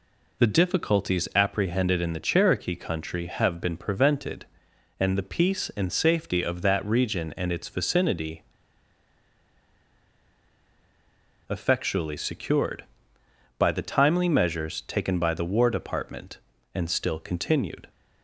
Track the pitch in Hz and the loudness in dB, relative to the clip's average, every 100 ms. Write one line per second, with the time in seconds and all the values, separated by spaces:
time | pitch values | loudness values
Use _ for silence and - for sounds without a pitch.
0 | _ _ _ _ 117 123 175 165 - 101 | _ _ _ _ 4 6 4 0 2 2
1 | - 92 - 98 101 - 92 90 90 90 | 4 0 2 2 2 2 0 2 2 2
2 | 85 82 - 180 208 131 - 85 - 80 | 2 -2 0 2 4 2 -2 -6 -4 -4
3 | - 87 85 - 107 85 90 82 - 101 | -2 -6 -6 0 0 0 -4 -4 -4 2
4 | 139 147 - - - _ _ _ _ _ | 2 2 -6 -10 -14 _ _ _ _ _
5 | 95 98 95 - 180 190 - - 95 - | 0 0 -4 0 0 0 -6 -4 -4 0
6 | 160 165 - 90 82 90 98 98 101 117 | 2 0 0 -2 0 0 0 0 2 0
7 | 120 92 80 - 92 85 - - - 175 | 2 -2 -4 -4 -2 -2 -4 -6 0 0
8 | 185 85 80 85 _ _ _ _ _ _ | 0 -2 -4 -8 _ _ _ _ _ _
9 | _ _ _ _ _ _ _ _ _ _ | _ _ _ _ _ _ _ _ _ _
10 | _ _ _ _ _ _ _ _ _ _ | _ _ _ _ _ _ _ _ _ _
11 | _ _ _ _ _ 101 - 127 - 95 | _ _ _ _ _ -4 0 0 0 -2
12 | 78 76 - 85 - 147 98 64 - _ | -4 -6 -8 -10 -2 0 0 -6 -14 _
13 | _ _ _ _ _ _ 90 87 - - | _ _ _ _ _ _ 0 2 -2 2
14 | 143 175 180 139 87 82 78 - - - | 4 4 2 2 2 0 -6 -8 -4 -2
15 | 92 90 85 82 87 107 120 101 - 78 | 0 0 0 0 0 2 2 0 -4 -6
16 | 64 - - - _ _ _ 92 85 - | -6 -12 -12 -18 _ _ _ -4 -2 -2
17 | 90 80 - 87 - 156 92 - - _ | -2 -4 -4 -6 0 0 0 -6 -16 _
18 | _ _ | _ _